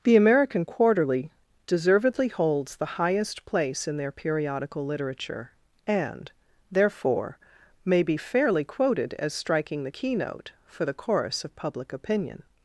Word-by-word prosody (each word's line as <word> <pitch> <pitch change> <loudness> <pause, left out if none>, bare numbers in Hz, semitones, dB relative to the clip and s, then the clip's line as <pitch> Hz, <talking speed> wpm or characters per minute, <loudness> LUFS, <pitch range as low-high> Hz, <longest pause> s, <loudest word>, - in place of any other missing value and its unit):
The 235 -2 +8
American 225 -3 +7
Quarterly 160 - +3 0.4
deservedly 200 +10 +4
holds 155 - -1
the 155 - -5
highest 190 +5 0
place 155 -7 -1
in 150 -1 -3
their 140 -1 -4
periodical 145 -1 -3
literature, 135 -4 -6 0.3
and, 210 -2 -2 0.4
therefore, 200 +2 +1 0.5
may 180 -1 +5
be 165 -3 0
fairly 250 - +2
quoted 265 - 0
as 150 0 -3
striking 155 -3 -1
the 130 - -7
keynote 260 - -5
for - - -5
the - - -2
chorus - - -1
of - - -16
public - - -7
opinion. 215 -2 -4
170 Hz, 135 wpm, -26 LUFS, 145-215 Hz, 0.5 s, The